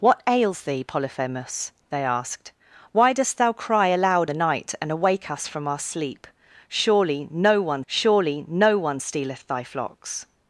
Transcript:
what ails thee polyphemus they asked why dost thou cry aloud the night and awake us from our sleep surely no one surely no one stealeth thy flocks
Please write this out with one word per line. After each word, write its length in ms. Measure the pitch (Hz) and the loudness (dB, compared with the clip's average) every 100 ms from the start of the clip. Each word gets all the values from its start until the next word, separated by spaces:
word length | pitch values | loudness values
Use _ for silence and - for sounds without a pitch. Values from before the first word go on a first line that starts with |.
what 220 | 208 - - | 4 4 2
ails 360 | 247 214 180 | 2 2 -2
thee 200 | - 135 | -6 -6
polyphemus 880 | 131 147 135 - 131 127 123 - - _ _ | -4 -4 -4 -4 -6 -6 -8 -10 -10 _ _
they 120 | 143 | -4
asked 500 | 131 123 127 - - _ _ - - | -2 -2 -4 -12 -16 _ _ -20 -2
why 220 | 214 247 | 4 4
dost 240 | 262 262 - | 2 -2 0
thou 160 | 240 | 0
cry 360 | 226 - 214 185 | 0 0 2 4
aloud 420 | 180 190 180 160 | 4 4 2 0
the 80 | |
night 400 | 151 165 135 - - | 0 0 0 -6 -8
and 80 | 151 | -6
awake 400 | 160 190 190 - | 0 0 0 -4
us 160 | 147 - | -10 -8
from 220 | 156 147 | -6 -6
our 100 | 143 | -6
sleep 480 | - 170 143 - - _ _ - _ | -6 -6 -6 -8 -20 _ _ -20 _
surely 600 | - 226 208 180 143 147 | -2 2 4 4 -2 -4
no 320 | 160 202 208 | 2 4 4
one 220 | 175 139 131 | 2 -4 -4
surely 600 | - 220 208 165 147 143 | 0 2 4 2 -4 -4
no 320 | 170 214 208 | 2 4 4
one 220 | 156 139 | 0 -4
stealeth 480 | - 156 135 131 - | -6 -4 -6 -8 -6
thy 160 | 127 | -8
flocks 640 | 123 139 117 - - - - _ | -6 -8 -8 -10 -12 -12 -14 _